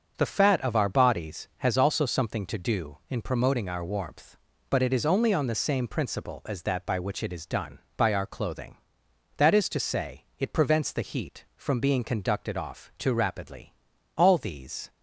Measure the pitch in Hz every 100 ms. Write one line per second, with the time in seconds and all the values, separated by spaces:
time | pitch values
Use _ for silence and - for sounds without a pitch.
0 | _ - 139 - 202 190 127 110 101 131
1 | 127 101 78 - - _ 131 113 143 -
2 | 135 - 113 113 95 98 90 101 76 71
3 | _ 127 - 123 127 135 95 90 87 101
4 | 85 - - - _ _ _ 131 127 127
5 | 131 190 233 180 131 110 - 135 127 -
6 | 131 - - 78 - 95 - 92 - 92
7 | 95 - 104 87 - 110 78 64 _ -
8 | 117 101 98 - 101 78 - - _ _
9 | _ _ _ - 151 208 - 135 - 107
10 | 76 67 _ _ 135 - 131 156 147 -
11 | - 131 90 - _ _ - 123 139 131
12 | 117 113 98 104 - 92 76 67 - -
13 | 135 113 101 - - 65 - _ _ _
14 | _ - 180 175 98 73 65 - - _